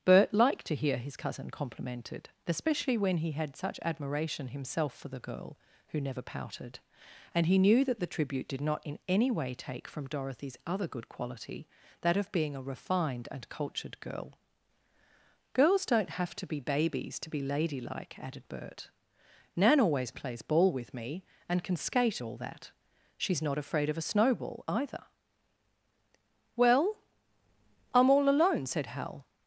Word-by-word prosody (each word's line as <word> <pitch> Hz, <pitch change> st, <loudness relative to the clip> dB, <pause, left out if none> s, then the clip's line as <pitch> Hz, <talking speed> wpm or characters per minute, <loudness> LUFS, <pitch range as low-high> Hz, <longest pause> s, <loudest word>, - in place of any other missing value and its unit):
Bert 185 Hz, +3 st, +9 dB
liked 235 Hz, +6 st, +5 dB
to 155 Hz, -, -1 dB
hear 145 Hz, -1 st, +1 dB
his 135 Hz, +3 st, -7 dB
cousin -, -, -6 dB
complimented, 125 Hz, -3 st, -7 dB, 0.2 s
especially 260 Hz, -, +1 dB
when 190 Hz, -4 st, +2 dB
he 165 Hz, 0 st, -1 dB
had 150 Hz, -2 st, -4 dB
such 190 Hz, +5 st, -5 dB
admiration 150 Hz, -2 st, -2 dB
himself 140 Hz, +2 st, -3 dB
for 145 Hz, -, -11 dB
the 130 Hz, -1 st, -8 dB
girl -, -, -9 dB, 0.3 s
who 155 Hz, -, -2 dB
never 135 Hz, -2 st, -4 dB
pouted, -, -, -9 dB, 0.6 s
and 170 Hz, -1 st, +4 dB
he 190 Hz, +3 st, +6 dB
knew 220 Hz, +8 st, +7 dB
that 250 Hz, -4 st, 0 dB
the 175 Hz, -, -1 dB
tribute 135 Hz, -6 st, -3 dB
did 135 Hz, 0 st, -5 dB
not 150 Hz, +1 st, 0 dB
in 145 Hz, -1 st, -7 dB
any 205 Hz, +8 st, +4 dB
way 130 Hz, -, -1 dB
take 130 Hz, 0 st, -9 dB
from 145 Hz, -3 st, -7 dB
Dorothy's 135 Hz, -2 st, -6 dB
other 190 Hz, +2 st, -1 dB
good 120 Hz, -7 st, -9 dB
quality, 120 Hz, -1 st, -8 dB, 0.3 s
that 170 Hz, +2 st, +3 dB
of 200 Hz, -2 st, -1 dB
being 155 Hz, -5 st, 0 dB
a 135 Hz, -, -7 dB
refined 135 Hz, -1 st, -2 dB
and 135 Hz, -, -9 dB
cultured 145 Hz, -2 st, -6 dB
girl. -, -, -8 dB, 1.2 s
"Girls 370 Hz, +8 st, +6 dB
don't 225 Hz, -6 st, +2 dB
have 180 Hz, -1 st, -3 dB
to 190 Hz, -2 st, -6 dB
be 155 Hz, -, -3 dB
babies 140 Hz, 0 st, -1 dB
to -, -, -8 dB
be 150 Hz, -2 st, -3 dB
ladylike," 140 Hz, -1 st, -3 dB
added -, -, -10 dB
Bert. -, -, -10 dB, 0.7 s
"Nan 220 Hz, -, +7 dB
always 145 Hz, -, +3 dB
plays 125 Hz, -2 st, -7 dB
ball 170 Hz, +5 st, +5 dB
with 130 Hz, -4 st, -6 dB
me, 135 Hz, +10 st, -6 dB, 0.2 s
and 175 Hz, 0 st, 0 dB
can 185 Hz, -, -1 dB
skate 230 Hz, -, +1 dB
all 115 Hz, -1 st, -6 dB
that. -, -, -10 dB, 0.4 s
She's 180 Hz, -5 st, 0 dB
not 145 Hz, -2 st, -1 dB
afraid 150 Hz, +1 st, 0 dB
of 150 Hz, -, 0 dB
a 165 Hz, -, -3 dB
snowball, 235 Hz, +2 st, +2 dB
either." 260 Hz, +6 st, -2 dB, 1.5 s
"Well, 265 Hz, -, +6 dB, 1.0 s
I'm 250 Hz, +1 st, +8 dB
all 280 Hz, 0 st, +7 dB
alone," 320 Hz, +7 st, +5 dB
said -, -, -2 dB
Hal. -, -, -8 dB
160 Hz, 165 wpm, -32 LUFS, 140-200 Hz, 1.5 s, Bert